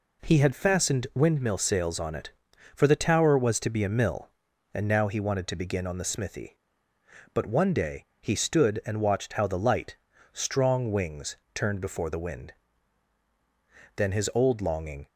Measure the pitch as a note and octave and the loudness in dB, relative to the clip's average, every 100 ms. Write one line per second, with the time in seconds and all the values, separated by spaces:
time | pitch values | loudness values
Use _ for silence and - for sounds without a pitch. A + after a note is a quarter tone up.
0 | _ _ - D#3+ C#3 - G3 F#3+ - C3+ | _ _ 2 4 4 2 2 2 2 -2
1 | A#2+ B2+ D#3+ D3+ A#2+ F#2+ - G2 E2+ E2 | -2 2 2 2 -2 -2 0 0 0 -4
2 | D#2+ D#2+ - _ _ _ - - C#3+ D3+ | -6 -8 -12 _ _ _ -20 2 4 4
3 | - E3 D#3 C#3+ A#2+ A2 - A2+ G2 A2+ | 4 4 4 4 2 0 -2 -2 0 2
4 | G#2+ B1+ - _ _ _ _ F#2+ G#2 G#2+ | 0 -2 -12 _ _ _ _ -6 0 2
5 | G#2 G#2 G2+ G2 F2+ F2 F#2 F#2+ F2+ F2+ | 2 -2 -2 -2 -4 -6 -4 -4 -4 -6
6 | E2+ - F#2+ - - _ _ _ _ _ | -6 -6 -6 -8 -14 _ _ _ _ _
7 | _ - - - - B2 G3 C3 D#2 C#2 | _ -20 -6 -4 0 0 2 0 -2 -6
8 | _ _ - G2+ - E3 A#2+ G#2+ - G#2+ | _ _ -4 -2 0 4 4 2 -6 0
9 | G#2 G2 - - G2+ F2+ A2+ G2 - - | 0 0 -2 -2 -2 0 0 0 -4 -18
10 | _ _ _ - - C3+ C3 B2+ A#2+ G2+ | _ _ _ -10 -4 0 2 0 0 -2
11 | E2+ D2+ C#2 - _ - G#2+ G2 F#2 - | -2 -6 -12 -14 _ -4 -2 -2 -6 -4
12 | D#2+ E2 E2+ C2 - - _ _ _ _ | -4 -4 -6 -8 -14 -20 _ _ _ _
13 | _ _ _ _ _ _ _ - - - | _ _ _ _ _ _ _ -20 -18 -2
14 | G2 G#2 G2 A#2 C3 A2 F#2 D#2+ D#2+ C#2 | 0 0 0 2 2 2 -2 -2 -6 -12
15 | C#2 | -14